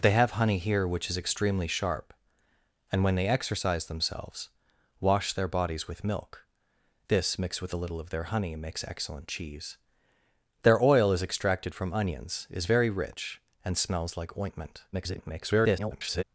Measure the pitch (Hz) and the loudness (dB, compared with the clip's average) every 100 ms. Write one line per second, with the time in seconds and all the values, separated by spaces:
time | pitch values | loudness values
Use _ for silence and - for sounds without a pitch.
0 | 107 107 123 110 113 98 95 101 92 87 | 6 6 4 4 2 2 2 0 0 -2
1 | - 90 - - 104 98 82 - 95 73 | -2 -4 -4 0 0 0 -2 -2 -2 -2
2 | _ - _ _ _ _ _ _ _ 98 | _ -20 _ _ _ _ _ _ _ 2
3 | 95 92 95 131 - 104 95 85 - 80 | 4 2 2 0 0 -2 0 -2 -4 -4
4 | - - - - - _ _ _ _ _ | -4 -4 -10 -12 -16 _ _ _ _ _
5 | 95 98 - - 92 90 87 80 - 85 | 2 2 0 -4 -2 0 -2 -4 -6 -6
6 | 107 101 - - _ _ _ _ _ _ | -4 -4 -6 -20 _ _ _ _ _ _
7 | - 101 - - 90 - 90 87 87 82 | 0 2 2 -2 -4 -4 -6 -6 -4 -6
8 | 82 82 80 110 90 78 80 - - - | -6 -6 -2 -2 -2 -6 -8 -8 -10 -8
9 | - 76 - - 80 73 - - _ _ | -10 -10 -10 -10 -8 -10 -14 -16 _ _
10 | _ _ _ _ _ _ 117 110 127 139 | _ _ _ _ _ _ 6 8 8 6
11 | 101 92 92 - 101 92 90 - 95 101 | 6 4 0 0 0 0 -4 -6 -4 0
12 | 98 67 87 - - - 85 117 120 98 | -2 -2 -8 -10 -8 -6 2 4 4 0
13 | - - - - _ _ 92 90 - 90 | -4 -6 -12 -12 _ _ -4 -2 0 -2
14 | 85 - 85 - 101 - 76 - - 95 | -2 -6 -8 -6 -6 -6 -12 -14 -8 -6
15 | 87 82 82 80 - 107 113 90 104 - | -4 -8 -8 -10 2 4 4 2 -2 -6
16 | - - - | -6 -4 -4